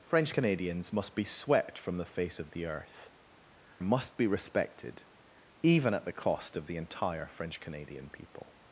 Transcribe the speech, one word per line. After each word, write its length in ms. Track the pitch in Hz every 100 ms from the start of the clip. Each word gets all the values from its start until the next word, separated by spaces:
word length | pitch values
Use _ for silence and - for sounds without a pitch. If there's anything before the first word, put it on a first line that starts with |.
French 320 | - 165 151
Canadians 600 | - 117 92 90 87 87
must 240 | 107 -
be 80 | -
swept 540 | 104 - - 139 - -
from 200 | - 87
the 80 |
face 340 | 85 - 90 -
of 120 | 73
the 140 | 85
earth.... 460 | 82 76 - - - - - - - - - -
Must 340 | 92 123 - -
be 100 | 113
respected, 760 | 98 - 104 - - 60 - - - - - - -
even 300 | 165 165 127
at 120 | 98
the 80 | 90
cost 440 | - - 80 - 87
of 100 | 76
the 100 | 82
entire 500 | 82 - 95 82 73
French 340 | - 85 -
Canadian 500 | - 76 71 69 71
people." 480 | - - - - - -